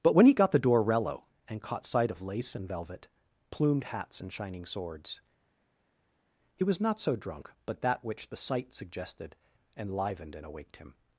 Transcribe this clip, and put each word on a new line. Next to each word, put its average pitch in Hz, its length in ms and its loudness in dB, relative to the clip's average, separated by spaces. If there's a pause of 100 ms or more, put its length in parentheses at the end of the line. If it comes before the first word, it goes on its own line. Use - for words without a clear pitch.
But 165 120 6
when 196 100 12
he 277 80 12
got 196 180 4
the 131 80 4
door 120 240 6
rello, 101 400 0 (240)
and 107 140 -8
caught - 240 -8
sight 120 260 2
of 90 100 -10
lace 101 340 -6
and 95 120 -8
velvet, 87 400 -10 (440)
plumed 147 340 0
hats - 360 -8
and 90 120 -10
shining 92 320 -10
swords, 82 560 -8 (1400)
he 185 80 0
was 185 180 2
not 214 200 -2
so 135 160 0
drunk 85 340 -12 (160)
but 107 160 -6
that 123 220 0
which 110 240 -8
the - 80 -10
sight 127 380 -2
suggested 90 600 -10 (420)
enlivened 95 600 -6
and 78 100 -14
awaked 76 340 -14
him. 73 180 -20 (220)